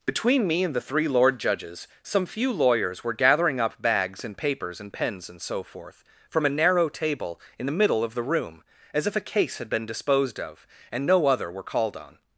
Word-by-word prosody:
Between 245 -2 +2
me 170 +2 +2
and 170 -7 -2
the 125 - 0
three 155 +3 0
lord 130 -2 +4
judges, 90 -4 -3
some 195 -2 0
few 245 +8 -2
lawyers 120 - +2
were 120 0 -2
gathering 135 +4 +4
up 115 -1 -1
bags 95 -5 0
and 105 - -8
papers 135 - -3
and 100 -1 -12
pens 95 -5 -4
and 90 - -17
so - - -4
forth, - - -16 0.2
from 160 -2 0
a - - +5
narrow 170 +3 +4
table 145 - -4 0.2
in 130 - -4
the 140 - -1
middle 170 - +3
of 115 +1 -6
the 120 - -2
room, 120 - -3 0.3
as - - 0
if - - -5
a - - +3
case - - -1
had - - -8
been 110 0 -2
disposed 135 +2 0
of, - - -9 0.3
and 130 +3 -3
no 180 -4 +4
other 130 -10 +2
were 95 +2 -10
called 110 -2 -2
on. - - -15
130 Hz, 220 wpm, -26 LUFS, 110-160 Hz, 0.3 s, a